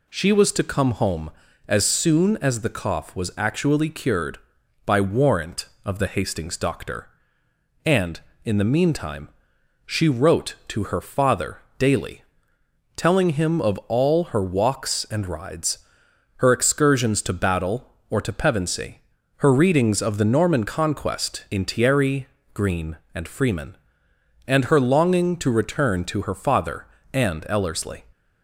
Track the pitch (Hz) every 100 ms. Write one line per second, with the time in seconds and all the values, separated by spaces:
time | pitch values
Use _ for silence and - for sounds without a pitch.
0 | _ - 190 202 202 - - - 135 110
1 | 107 82 78 - _ _ - 104 - -
2 | 170 156 190 220 139 120 110 - 110 80
3 | - 92 92 - 107 - 143 147 156 -
4 | 139 95 73 - _ _ _ _ - 101
5 | 98 110 143 95 80 - - _ - 95
6 | 95 - 92 - 78 - 87 80 - 58
7 | - _ _ _ _ _ _ _ 160 131
8 | 87 80 - _ - 104 101 151 180 139
9 | 76 73 73 _ _ _ _ _ - -
10 | 165 120 151 127 - - - 110 95 90
11 | - - 139 101 80 - _ _ 131 123
12 | - - _ _ _ _ _ _ _ -
13 | 165 190 180 143 160 165 107 95 _ 117
14 | 135 165 170 110 95 92 117 135 - -
15 | - 107 92 80 92 82 - - _ _
16 | _ _ _ - 127 123 - - 147 135
17 | 120 104 - 90 98 92 92 123 - _
18 | _ 107 - - 160 113 90 - 57 -
19 | _ _ _ _ 143 127 185 156 113 101
20 | 104 107 104 135 175 143 104 - 156 143
21 | - - - - - 101 95 - 120 143
22 | 135 135 127 _ _ - 101 85 80 80
23 | _ 87 80 - 135 85 67 - _ _
24 | _ _ _ _ - 135 127 156 123 139
25 | 175 180 175 175 139 113 98 - 135 90
26 | 87 104 101 92 - 120 80 67 - _
27 | _ 131 113 78 - 107 92 - - -
28 | - _ _ _